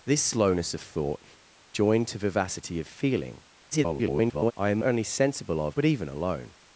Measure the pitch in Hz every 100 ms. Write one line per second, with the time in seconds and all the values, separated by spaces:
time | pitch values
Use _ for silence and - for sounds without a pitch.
0 | - 147 - 117 101 90 82 - - 82
1 | 73 73 - - - _ - - 104 113
2 | 117 107 104 101 95 - - 85 78 -
3 | 139 117 64 58 - _ - 156 147 143
4 | 110 71 117 - 113 - 101 104 127 120
5 | 107 - 139 - 98 80 76 101 151 139
6 | 76 69 90 76 58 - -